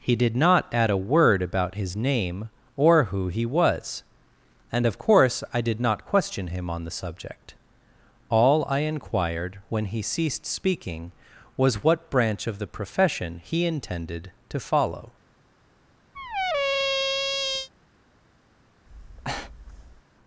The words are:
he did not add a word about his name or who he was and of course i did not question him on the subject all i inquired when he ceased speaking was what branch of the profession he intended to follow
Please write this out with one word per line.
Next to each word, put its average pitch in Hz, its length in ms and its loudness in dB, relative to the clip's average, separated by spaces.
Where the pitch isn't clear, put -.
he 123 140 2
did 113 200 2
not 160 380 4
add 117 160 4
a 98 80 2
word 107 460 4
about 90 320 0
his 95 200 -4
name 107 540 -2
or 156 300 6
who 95 220 -2
he 101 180 -2
was 127 560 0
and 120 160 2
of 110 100 0
course 151 460 4
i 120 80 0
did 113 180 -2
not 113 280 0
question 113 440 -2
him 90 220 -4
on 85 140 -4
the 78 80 -8
subject - 640 -10
all 131 400 4
i 139 100 0
inquired 92 760 -2
when 110 180 0
he 107 160 -4
ceased - 440 -4
speaking 87 640 -4
was 131 260 2
what 165 280 2
branch 113 360 2
of 101 140 -6
the 101 80 -2
profession 92 760 -2
he 170 240 -2
intended 87 640 -6
to 139 100 -4
follow - 500 -2